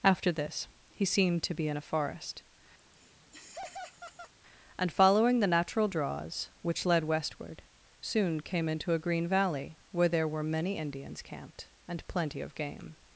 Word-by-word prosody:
After 190 Hz, -2 st, +5 dB
this 150 Hz, -1 st, -4 dB, 0.3 s
he 200 Hz, -, 0 dB
seemed 180 Hz, -4 st, +3 dB
to 175 Hz, -, -1 dB
be 155 Hz, 0 st, -1 dB
in 150 Hz, -1 st, -2 dB
a -, -, -5 dB
forest, 150 Hz, -1 st, -4 dB, 2.3 s
and 185 Hz, -2 st, 0 dB
following 215 Hz, +7 st, +6 dB
the 205 Hz, -, +4 dB
natural 175 Hz, +5 st, +3 dB
draws, 110 Hz, -, -3 dB
which 170 Hz, +1 st, -2 dB
led 170 Hz, -2 st, +5 dB
westward, 155 Hz, -1 st, -3 dB, 0.4 s
soon 180 Hz, -9 st, 0 dB
came 165 Hz, 0 st, -2 dB
into 155 Hz, +2 st, -1 dB
a 165 Hz, -, +3 dB
green 170 Hz, +1 st, 0 dB
valley 175 Hz, -5 st, 0 dB
where 175 Hz, 0 st, +4 dB
there 160 Hz, -1 st, +2 dB
were 155 Hz, 0 st, -3 dB
many 160 Hz, +5 st, -1 dB
Indians 140 Hz, -3 st, -7 dB
camped -, -, -13 dB, 0.2 s
and 175 Hz, -1 st, -7 dB
plenty 165 Hz, -5 st, -3 dB
of -, -, -9 dB
game. 145 Hz, -, -7 dB
170 Hz, 150 wpm, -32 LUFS, 155-185 Hz, 2.3 s, following